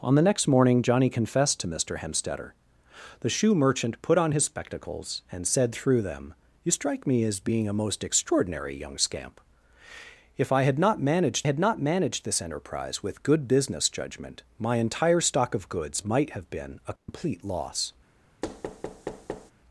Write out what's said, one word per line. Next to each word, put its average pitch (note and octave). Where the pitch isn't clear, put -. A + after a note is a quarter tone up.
On B2+
the D3
next G3+
morning B2+
Johnny B2
confessed B2+
to -
Mister E2
Hemstetter. D2+
The A#2+
shoe G#3+
merchant C3
put E3
on E3
his D3+
spectacles, -
and F2
said A#2+
through B2
them: C#2+
"You E3+
strike C#4
me A#2+
as G2+
being A2+
a G#2
most G#2
extraordinary D2+
young C#2+
scamp. -
If C3+
I C3+
had C3+
not G3
managed D3
had D3
not G3+
managed D3+
this G#2
enterprise D2
with F#2+
good C#3+
business B2+
judgment C2+
my A#2
entire D#3+
stock -
of G2+
goods D#2
might C3+
have F#2
been C#2
a G#2
complete -
loss. F2